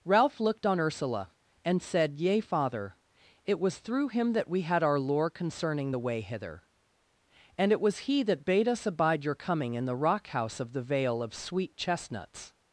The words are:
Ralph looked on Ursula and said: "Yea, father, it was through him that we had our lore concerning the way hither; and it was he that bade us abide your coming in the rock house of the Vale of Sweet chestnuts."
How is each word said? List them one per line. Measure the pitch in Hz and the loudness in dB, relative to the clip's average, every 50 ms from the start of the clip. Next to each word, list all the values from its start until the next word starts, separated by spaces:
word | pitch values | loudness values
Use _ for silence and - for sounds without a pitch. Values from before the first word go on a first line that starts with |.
| _ | _
Ralph | 170 196 214 254 294 - - | 4 6 6 6 4 2 0
looked | 220 214 220 - - | 0 0 0 2 0
on | 202 190 180 | 0 2 2
Ursula | 160 156 - - 151 131 117 101 95 - _ _ _ _ _ _ _ | 2 0 0 -2 -4 -2 -2 -4 -6 -10 _ _ _ _ _ _ _
and | 165 185 175 | 0 0 0
said: | - - - 175 160 147 143 | 0 0 2 2 2 2 0
"Yea, | 147 170 185 202 220 | -2 0 2 2 0
father, | 208 - 185 160 139 127 120 110 101 98 - _ _ _ _ _ - - _ _ _ | 0 0 0 0 0 0 -2 -4 -6 -8 -12 _ _ _ _ _ -20 -20 _ _ _
it | - 202 156 | -2 0 2
was | 175 190 - | 0 -2 -2
through | - _ 220 233 269 294 | -4 _ -4 -2 -2 -2
him | 254 208 240 233 240 226 | 0 0 0 0 2 2
that | 226 - | 0 -2
we | - 175 190 | 0 -2 -2
had | 170 156 175 170 | 0 2 2 2
our | 160 147 143 143 | 4 4 4 2
lore | 135 135 143 147 156 165 | 2 2 2 2 0 0
concerning | _ - 180 160 - - - 160 151 147 139 139 | _ -4 -6 -4 -4 -2 -2 -2 -2 -2 -2 -2
the | 131 123 | -2 -2
way | 117 123 117 113 | -2 -2 -2 -2
hither; | 104 92 120 104 104 87 78 87 _ _ _ _ _ _ _ _ _ _ _ _ _ _ _ - - _ _ | -4 -6 -8 -8 -8 -10 -12 -14 _ _ _ _ _ _ _ _ _ _ _ _ _ _ _ -20 -20 _ _
and | - 190 202 214 | 0 2 4 4
it | - | 4
was | 202 214 - - | 4 0 0 0
he | - - 277 285 247 | -2 0 0 2 4
that | 208 185 - - | 2 0 0 2
bade | - 185 196 220 240 | 2 2 4 4 2
us | 240 214 - | 0 0 -2
abide | 220 170 151 165 160 160 151 139 | -4 0 2 2 2 2 0 0
your | 151 139 | -4 -4
coming | - - - 175 156 135 120 120 | -4 -2 -2 0 0 0 -2 -2
in | 120 127 | -2 -2
the | 127 123 | -2 -2
rock | 127 147 160 190 208 _ | 0 2 0 0 0 _
house | - - 131 113 110 - - | -4 -2 -2 -2 -2 -4 -6
of | 131 117 | -8 -6
the | 123 135 | -6 -8
Vale | 120 127 143 135 135 127 117 117 | -4 0 0 0 2 0 0 -2
of | 117 113 - | -4 -6 -8
Sweet | - - - 175 185 190 - _ | -12 -10 -4 -2 -2 -4 -4 _
chestnuts." | - - 180 175 165 - - 123 101 85 _ - - - - _ _ _ _ | -6 -4 -4 -4 -4 -4 -8 -8 -10 -10 _ -16 -18 -18 -20 _ _ _ _